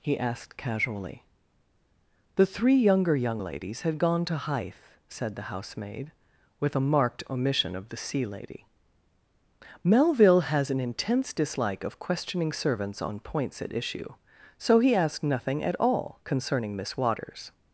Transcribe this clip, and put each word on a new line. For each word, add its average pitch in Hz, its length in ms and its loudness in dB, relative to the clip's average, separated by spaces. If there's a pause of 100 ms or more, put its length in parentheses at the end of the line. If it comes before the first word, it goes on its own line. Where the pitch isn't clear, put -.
he 147 160 0
asked - 400 -6
casually. 110 680 -6 (1080)
The 196 120 6
three 247 280 4
younger 190 400 6
young 120 240 0
ladies 90 440 -6
had 160 160 -2
gone 170 280 2
to 165 120 -4
Hythe, 120 480 -6 (240)
said 107 260 -6
the 101 160 -10
housemaid, 104 640 -10 (460)
with 147 140 0
a 135 120 0
marked 139 440 2
omission 127 460 -2
of 98 140 -8
the 113 80 -8
Sea 131 280 -4
Lady. - 400 -12 (1160)
Melville 214 580 8
has 139 280 0
an 135 100 0
intense 202 540 -2
dislike 117 500 -2
of - 160 -8
questioning 170 540 -4
servants 101 480 -2
on 104 180 -6
points - 420 -6
at - 120 -8
issue, - 400 -6 (440)
so 226 220 4
he 247 160 4
asked 160 280 0
nothing 143 380 0
at 170 180 -2
all - 440 -2
concerning 120 520 -2
Miss 95 200 -8
Waters. - 560 -4 (220)